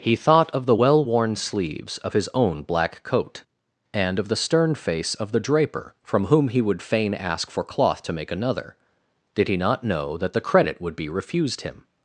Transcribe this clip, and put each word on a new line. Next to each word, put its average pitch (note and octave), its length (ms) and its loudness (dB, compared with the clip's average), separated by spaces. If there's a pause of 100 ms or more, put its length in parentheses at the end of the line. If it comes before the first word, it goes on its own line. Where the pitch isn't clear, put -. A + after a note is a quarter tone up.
He A#2 140 2
thought D#3+ 340 4
of C3 160 -4
the B2 100 6
well C3+ 320 4
worn A2+ 340 0
sleeves - 640 -4
of - 120 -6
his G2+ 220 0
own F2 300 2
black E2+ 380 -2
coat, - 420 -4 (500)
and F#2+ 260 0
of G2+ 80 -6
the G#2+ 80 0
stern D#3+ 380 0
face E2 400 -4
of G#2+ 180 -8
the A2+ 80 2
draper C#3 540 -2 (100)
from G2+ 220 0
whom C#3+ 240 4
he B2 100 2
would G2+ 220 0
fain G#2+ 320 0
ask F2 360 -4
for F2+ 140 -4
cloth - 380 0
to - 100 -6
make D#2+ 180 -6
another, A2+ 460 -4 (580)
did G2 140 2
he G2+ 80 0
not F#2+ 280 0
know D#2+ 340 -2
that F2+ 160 -4
the - 80 0
credit E2+ 400 2
would E2 140 -6
be D#2+ 120 -6
refused A#2+ 540 -4
him. C#2+ 240 -12 (180)